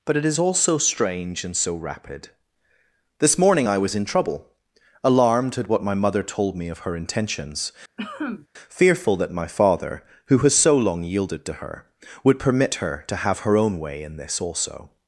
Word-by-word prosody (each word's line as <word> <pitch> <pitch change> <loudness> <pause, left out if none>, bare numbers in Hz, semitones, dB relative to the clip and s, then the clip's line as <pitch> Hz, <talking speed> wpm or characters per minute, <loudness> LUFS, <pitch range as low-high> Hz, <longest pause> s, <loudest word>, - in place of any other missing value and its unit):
But 155 -1 0
it 150 - -1
is 155 +1 +1
all 185 +2 +1
so 175 -3 +4
strange 90 - -1
and 90 -2 -9
so 85 -1 0
rapid. 80 0 -12 0.9
This 150 0 +5
morning 180 - +4
I 100 -1 +1
was 100 +1 -1
in 100 -1 -2
trouble, 100 - -2 0.6
alarmed 125 -1 +3
at 125 - -4
what 110 - 0
my 100 - -2
mother 100 0 0
told 100 -2 -4
me 85 -1 -8
of 85 - -11
her 90 - -6
intentions, 80 -5 -5 1.0
fearful 180 - +3
that - - -4
my 85 -2 -5
father, 80 - 0 0.2
who 135 - +5
has 140 0 +4
so 145 +1 +7
long 85 -9 0
yielded 90 -3 -5
to - - -7
her, - - -14 0.4
would 135 0 +5
permit 135 -1 +1
her - - -6
to - - -5
have - - -2
her 105 0 +2
own 105 -5 +1
way 75 -1 -9
in 75 0 -14
this 70 0 -4
also. - - -5
105 Hz, 185 wpm, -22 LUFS, 85-135 Hz, 1.0 s, so